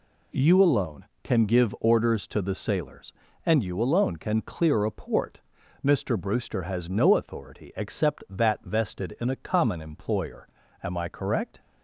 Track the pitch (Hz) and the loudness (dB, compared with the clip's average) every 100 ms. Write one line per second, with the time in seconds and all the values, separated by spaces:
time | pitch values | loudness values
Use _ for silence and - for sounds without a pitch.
0 | _ _ _ 147 143 185 190 117 87 76 | _ _ _ 0 4 6 6 4 0 -8
1 | - _ - 120 107 120 117 - 113 117 | -20 _ 0 2 4 4 2 0 2 4
2 | 117 110 - 107 92 95 - 95 65 - | 2 0 -2 -4 -2 -4 -2 -2 -4 -14
3 | - _ _ _ - 160 92 90 123 170 | -20 _ _ _ 0 2 2 -2 0 2
4 | 190 85 110 110 - - 165 117 107 - | 0 -2 -2 -2 -2 0 2 2 0 -4
5 | - 214 - - _ _ _ _ 139 143 | -2 -2 -2 -14 _ _ _ _ 2 2
6 | - 110 95 117 - 98 87 92 85 95 | 2 -2 0 -2 -2 -6 -4 -6 -2 2
7 | 151 190 - 71 67 76 - - 107 - | 4 2 0 -12 -12 -16 -12 -8 -8 0
8 | 151 - - 95 113 104 90 110 113 - | 0 0 -14 0 0 0 -2 -2 -2 -4
9 | 90 - 120 131 - 180 135 82 78 76 | -8 -4 -4 -4 -2 0 2 -2 -8 -10
10 | - 104 78 62 - _ _ _ 90 90 | -2 -2 -2 -10 -20 _ _ _ -6 -4
11 | 87 - 98 127 240 - _ _ | -6 -4 -2 -2 -4 -12 _ _